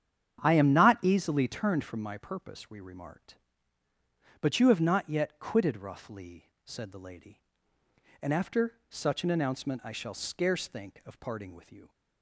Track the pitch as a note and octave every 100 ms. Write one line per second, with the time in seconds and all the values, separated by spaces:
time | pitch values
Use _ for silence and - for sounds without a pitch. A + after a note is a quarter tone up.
0 | _ _ _ - D3+ D#3+ C#3+ C#3+ G#3+ A#3
1 | F3+ G3 E3+ C#3+ B2 - G#3+ D#3+ - A2+
2 | G#2+ G#2 - F#3+ - G2+ - G#2 F#2 F#2
3 | E2+ - - - _ _ _ _ _ _
4 | _ _ _ _ D3+ - B3+ F3+ E3 F#3+
5 | - D3+ D3 _ - A3 F3+ G#2+ G2 F#2
6 | - G2+ F2 E2+ _ _ - - G#2+ G2
7 | F#2 F2 F#2+ F#2+ _ _ _ _ _ _
8 | _ _ C#3+ D#3 F#3+ A#3 A#3 _ _ -
9 | D3+ C#3+ F3 E3+ C3+ C3 C#3+ C3 A#2 G#2+
10 | A2+ F#2+ - - F3+ F3+ - A#2 G2 -
11 | - - - A2 G2 F2 - G2+ - _
12 | _ _